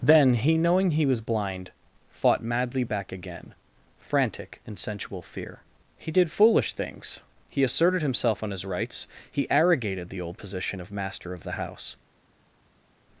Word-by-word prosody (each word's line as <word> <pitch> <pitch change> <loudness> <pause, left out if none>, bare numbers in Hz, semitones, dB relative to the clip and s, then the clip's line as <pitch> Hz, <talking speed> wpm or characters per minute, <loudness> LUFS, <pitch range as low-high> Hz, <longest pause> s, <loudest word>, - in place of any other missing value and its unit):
Then 150 -5 +7
he, 140 +8 +3
knowing 175 +3 +3
he 155 0 +2
was 130 -4 +1
blind, 100 -5 -3 0.4
fought - - +2
madly 125 +2 0
back 105 -5 -4
again, 95 -2 -9 0.5
frantic - - -2
in 110 -3 -8
sensual 100 -3 -4
fear. - - -9 0.4
He - - -7
did 175 0 +4
foolish 215 +7 +5
things. - - -6 0.3
He 140 -4 +2
asserted 175 +6 +4
himself 120 -6 +2
on 105 - -3
his 95 -1 -3
rights, 95 -2 -1 0.2
he 140 - -2
arrogated 120 - +3
the 95 - -7
old 85 0 -7
position 95 -1 -4
of 95 +3 -11
master 95 -2 -5
of 90 - -10
the - - -6
house. - - -5
115 Hz, 155 wpm, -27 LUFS, 95-155 Hz, 0.5 s, Then